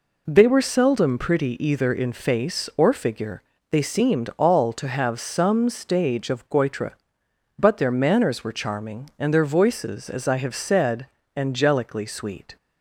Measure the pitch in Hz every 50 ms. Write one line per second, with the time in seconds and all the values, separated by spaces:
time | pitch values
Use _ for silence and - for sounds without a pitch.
0 | _ _ _ _ _ - 147 190 214 247 262 269 254 - - 262 160 269 277 -
1 | 180 139 123 120 - - 170 165 151 127 120 - - 151 147 131 135 123 123 -
2 | 127 123 113 - - 147 123 113 123 165 - - - - _ - 156 214 294 -
3 | - 123 110 - 107 107 95 - _ _ _ _ _ _ - 151 139 - - 190
4 | 233 262 202 127 117 - - - 147 165 185 160 120 117 113 - - 135 127 139
5 | 131 120 117 117 - - - - 170 196 214 226 240 240 - - - - 180 180
6 | 180 139 120 117 - - 131 117 - _ - 147 135 139 - - 117 110 - _
7 | _ _ _ _ _ _ _ _ _ _ _ - - 208 220 - 147 127 123 127
8 | 135 147 190 240 233 156 120 - - 113 113 - - 110 104 104 107 110 107 113
9 | 139 - _ _ 135 151 151 160 156 139 147 170 196 233 - - - 113 101 117
10 | - - - 135 - 143 131 131 131 131 - - - - 202 190 151 123 117 117
11 | 131 _ _ _ _ _ _ 143 139 135 127 123 143 147 147 131 117 - - 107
12 | 104 117 - - - 104 95 - - - - _ _ _ _ _